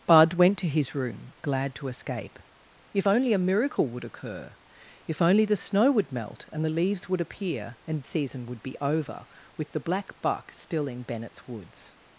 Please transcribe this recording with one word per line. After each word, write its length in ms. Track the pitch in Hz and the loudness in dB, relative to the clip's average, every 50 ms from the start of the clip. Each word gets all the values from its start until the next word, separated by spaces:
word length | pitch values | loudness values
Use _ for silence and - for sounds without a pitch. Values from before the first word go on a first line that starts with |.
| - | 6
Bud 260 | - 170 156 160 160 175 | 8 8 8 8 6 6
went 240 | 170 175 185 208 - | 4 4 4 4 2
to 80 | - | -2
his 280 | 165 135 156 139 - - | 0 2 0 0 0 -2
room, 380 | 143 127 120 113 117 123 123 - - | -4 -4 -4 -4 -8 -14 -18 -16 -8
glad 340 | - 147 139 131 135 139 131 | -4 -2 -2 -2 -2 -4 -6
to 120 | - 143 | -6 -8
escape. 520 | 131 123 - - - 127 113 - - - - - - - _ - _ _ - _ _ - | -8 -8 -6 -6 -6 -6 -6 -6 -10 -14 -18 -20 -20 -20 _ -20 _ _ -20 _ _ -4
If 140 | 202 - | 0 2
only 280 | 202 202 240 262 254 214 | 4 4 4 4 2 2
a 40 | |
miracle 500 | 185 180 185 190 208 262 285 - - 160 123 | 2 2 2 2 2 2 0 2 0 0 0
would 160 | 117 123 117 | -2 -6 -8
occur. 500 | 117 - - - 120 98 87 65 67 - - _ _ - - - - - - - | -10 -12 -10 -8 -8 -8 -8 -10 -12 -16 -20 _ _ -20 -20 -20 -20 -20 -14 -6
If 140 | - 156 - | -6 0 2
only 240 | 170 170 190 214 220 | 4 6 6 6 4
the 120 | 202 214 | 4 2
snow 340 | - - - - 196 226 277 | 0 0 0 2 4 4 6
would 200 | 269 233 165 - | 4 2 0 0
melt 340 | 131 120 107 - - - - - | -4 -6 -6 -6 -10 -14 -16 -8
and 120 | - 156 156 | -4 -2 -2
the 60 | 160 | 0
leaves 400 | 156 165 175 196 208 180 - - | 0 2 0 0 0 -2 -2 -4
would 120 | 185 170 | -2 -2
appear 560 | 170 - - - 202 185 147 113 101 98 120 - - | -2 -6 -6 -6 -4 -4 -2 -4 -6 -8 -10 -12 -6
and 180 | - 156 151 | -4 -4 -4
season 460 | 131 - - 160 143 127 - 131 120 | -4 -2 -2 -2 -2 -2 -4 -8 -8
would 160 | 117 123 110 | -8 -10 -8
be 140 | - 131 - - | -8 -10 -6 -2
over 460 | 143 139 151 160 147 - 107 - - - - - - - - | 0 0 0 0 -2 -4 -8 -12 -12 -16 -20 -20 -20 -16 -8
with 160 | - 151 - | -8 -8 -4
the 80 | - 143 | -4 -4
black 400 | - 160 180 202 196 - - - | -2 0 -2 -2 -2 -8 -14 -2
buck 320 | - 151 110 - - - | -2 0 0 0 -6 -14
still 340 | - - - _ 170 156 147 | -16 -16 -8 _ -2 -2 -2
in 160 | 135 123 123 | -2 -4 -8
Bennett's 460 | 120 - 123 110 113 107 - - - - | -6 -6 -6 -6 -6 -10 -12 -16 -12 -10
Woods. 460 | 123 107 87 - - - - - - _ - - - | -10 -10 -10 -14 -18 -18 -18 -20 -20 _ -20 -20 -20